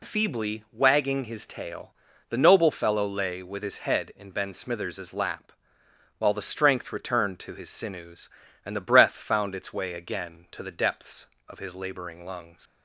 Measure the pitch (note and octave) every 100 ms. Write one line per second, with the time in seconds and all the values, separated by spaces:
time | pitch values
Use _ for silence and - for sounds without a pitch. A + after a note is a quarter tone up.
0 | - G#3+ G#3+ A#2+ G#2+ A2 _ A2+ C3 D3
1 | C3+ C#3 A2 A2 - - F2 E2+ - _
2 | _ _ _ A#2+ D#3 F#3+ E3 - A2+ G#2+
3 | G#2 G2 F#2+ F2+ F#2 G2 G2+ - - A2
4 | F2 - G2+ G2+ G2 F#2 - A2+ F#2+ F2+
5 | F#2 G2 F#2+ E2 _ _ _ _ _ _
6 | _ _ G#2+ G#2 - - D3 B2+ - G#2+
7 | - B2 G#2 F2+ - F#2 F2 - A2 F#2
8 | E2+ E2+ - - - _ G2 G#2 F#2 B2+
9 | A2 - - G#2+ G2+ F#2 - G#2 F#2 F2
10 | F2 G#2 F2 E2 E2+ - F#2+ E2+ G#2+ -
11 | - - - _ - - F#2+ F2+ F#2+ F#2
12 | F2 E2+ F2 F2+ E2 E2+ - _